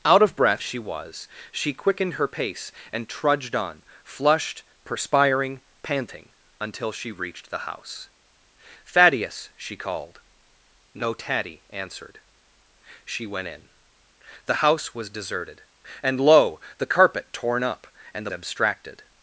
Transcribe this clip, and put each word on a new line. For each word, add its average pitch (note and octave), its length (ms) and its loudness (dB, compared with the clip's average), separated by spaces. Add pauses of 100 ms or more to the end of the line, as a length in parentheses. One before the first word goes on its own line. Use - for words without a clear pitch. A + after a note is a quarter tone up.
Out F3+ 200 8
of G#3 120 2
breath G#2+ 280 2
she - 180 -8
was, E2 500 -10 (220)
she - 220 -4
quickened F#3+ 420 0
her C#3+ 120 0
pace, - 460 -8 (180)
and A#2 160 -6
trudged C#3 480 0
on, F2 280 -4 (200)
flushed, - 600 0 (200)
perspiring, C3+ 800 2 (200)
panting, B2+ 500 -6 (280)
until G#2+ 320 -6
she A2 220 -10
reached F2+ 380 -10
the - 180 -6
house. - 400 -14 (760)
"Thaddeus!" D3 680 2
she - 220 -12
called. E2+ 420 -8 (760)
No A2+ 200 -4
Taddy G2 560 -6
answered. F#2+ 500 -12 (840)
She - 200 -8
went F#2+ 220 -6
in. D#2 220 -16 (760)
The B2 100 0
house D#3 380 2
was A2 160 -8
deserted. F#2+ 540 -8 (400)
And, C3 160 0
lo! C3+ 400 8 (200)
the C3 80 -2
carpet - 440 2
torn A#2+ 320 -2
up, B2 240 -6 (260)
and G#2 180 -8
abstracted! - 720 -2 (180)